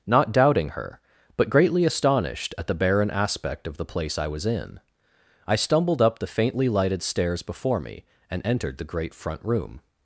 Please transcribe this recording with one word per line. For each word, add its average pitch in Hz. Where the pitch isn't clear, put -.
Not 123
doubting 127
her, -
but 113
greatly 170
astonished 127
at -
the 92
barren 95
aspect 95
of 76
the 82
place 78
I 76
was 76
in, 107
I 104
stumbled 160
up 113
the -
faintly 123
lighted 95
stairs 87
before 117
me 55
and 90
entered 101
the -
great 82
front -
room. 71